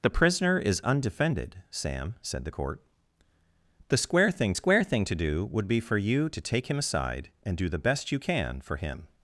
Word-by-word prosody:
"The - - +4
prisoner 180 +2 +4
is 100 - +1
undefended, 130 - 0
Sam," 65 0 -5
said 65 - -5
the - - -8
court. - - -6 1.1
"The 135 - +4
square 185 - +5
thing 110 - 0
square 190 - +5
thing 125 - 0
to 90 - -2
do 80 +3 -1
would 110 -2 -3
be 115 0 +3
for 115 -2 0
you 125 +10 +2
to - - -8
take 125 +4 -2
him 145 - 0
aside 65 - -2
and 90 - -3
do 90 0 -2
the - - -3
best 135 +5 0
you 140 - +1
can 65 - -2
for - - -6
him." - - -8
115 Hz, 200 wpm, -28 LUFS, 90-145 Hz, 1.1 s, square